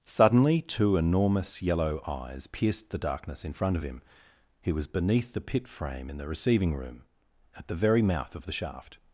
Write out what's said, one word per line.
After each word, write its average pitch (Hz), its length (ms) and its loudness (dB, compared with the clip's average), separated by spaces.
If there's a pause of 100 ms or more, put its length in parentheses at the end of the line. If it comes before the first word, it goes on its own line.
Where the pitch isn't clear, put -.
Suddenly 127 560 6
two 104 360 2
enormous 92 640 2
yellow 82 460 0
eyes 65 400 -8
pierced - 460 -2
the 90 80 -6
darkness 71 460 -6
in 76 80 -6
front 95 240 0
of 78 80 -4
him. 65 200 -10 (580)
He 92 100 -2
was 76 160 -2
beneath 107 460 0
the 101 80 -6
pit 123 260 -4
frame 65 440 -8
in 71 80 -10
the 73 100 -8
receiving 90 480 2
room, 64 280 -10 (540)
at - 120 -16
the 82 100 -6
very 110 240 4
mouth 90 320 0
of 87 100 -12
the 85 80 -8
shaft. 65 460 -10 (160)